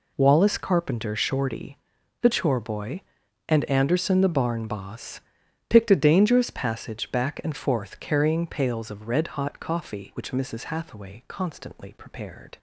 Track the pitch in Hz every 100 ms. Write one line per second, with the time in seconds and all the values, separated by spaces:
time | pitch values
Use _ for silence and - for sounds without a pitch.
0 | _ - 139 151 202 - - 175 - 117
1 | 107 107 - 135 135 - - - _ _
2 | _ _ 240 - 165 127 117 107 104 175
3 | _ _ _ _ - 156 - 135 139 180
4 | - 185 185 151 120 117 110 107 95 113
5 | - - _ _ _ _ _ 233 226 170
6 | 147 170 208 247 240 - 120 113 - 110
7 | - 123 135 - 160 143 - 120 101 -
8 | - 147 151 165 165 - 131 117 110 104
9 | 107 127 160 - 143 - - 165 - 101
10 | - - - 127 131 113 - 160 160 101
11 | 95 104 _ - 180 - - - 101 -
12 | - - 101 - - -